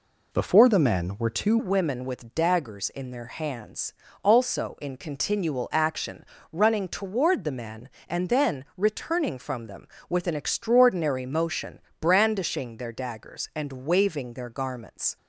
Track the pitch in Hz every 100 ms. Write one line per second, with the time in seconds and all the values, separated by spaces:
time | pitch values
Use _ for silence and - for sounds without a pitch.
0 | _ _ _ - - 185 247 202 135 92
1 | 87 101 113 - 208 226 202 196 170 123
2 | 127 127 117 - 165 180 127 101 - 139
3 | 127 123 117 - 156 123 98 - - _
4 | - - 196 240 254 - 110 - 147 131
5 | 165 139 - 208 170 135 120 156 156 -
6 | - 95 - - - 160 214 220 185 -
7 | 190 208 320 330 156 131 110 110 123 -
8 | - 175 180 247 277 139 139 - 208 -
9 | - 339 269 127 - 123 113 95 - -
10 | - 175 175 156 - - - 247 247 190
11 | 156 127 127 156 165 - - - _ _
12 | 160 190 220 208 165 156 123 113 120 113
13 | 127 110 - - - 156 147 131 135 180
14 | 202 151 123 120 123 117 131 123 101 -
15 | - -